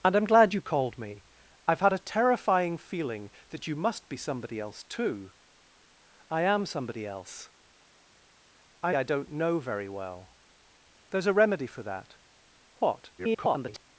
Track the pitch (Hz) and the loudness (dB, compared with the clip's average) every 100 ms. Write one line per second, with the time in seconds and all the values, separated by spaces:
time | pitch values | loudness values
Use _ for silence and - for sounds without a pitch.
0 | 185 196 208 220 214 196 - 151 127 117 | 4 2 6 8 8 4 -2 0 0 -4
1 | 107 104 - - - - - 160 196 190 | -12 -12 -18 -20 -20 -4 0 4 4 2
2 | - 214 247 247 - 185 175 170 - 175 | -4 2 2 2 2 2 2 -4 -6 -6
3 | 143 110 101 - - 156 - 147 202 - | -4 -6 -10 -18 -14 -10 -6 -2 -2 -4
4 | - 135 - 127 123 110 104 - - - | -10 -8 -6 -6 -6 -8 -8 -12 -12 -4
5 | 233 104 95 _ _ _ _ _ - _ | -4 -4 -10 _ _ _ _ _ -20 _
6 | _ - - 160 180 202 202 160 120 113 | _ -20 -6 0 2 2 0 -6 -6 -6
7 | 104 98 95 - - _ _ _ _ _ | -8 -8 -12 -16 -18 _ _ _ _ _
8 | _ _ _ _ _ - _ - 170 147 | _ _ _ _ _ -20 _ -6 0 0
9 | 131 143 143 147 165 170 127 104 98 98 | 0 -2 -2 -2 0 0 -2 -4 -4 -6
10 | 95 90 90 - _ _ _ _ _ _ | -8 -10 -16 -20 _ _ _ _ _ _
11 | _ 190 190 196 214 185 131 - 104 95 | _ -2 2 4 4 4 -4 -8 -8 -8
12 | - - - _ _ _ _ - 220 - | -10 -20 -20 _ _ _ _ 0 0 0
13 | - - 202 226 - 147 123 - _ | -10 -6 -2 0 0 0 -4 -10 _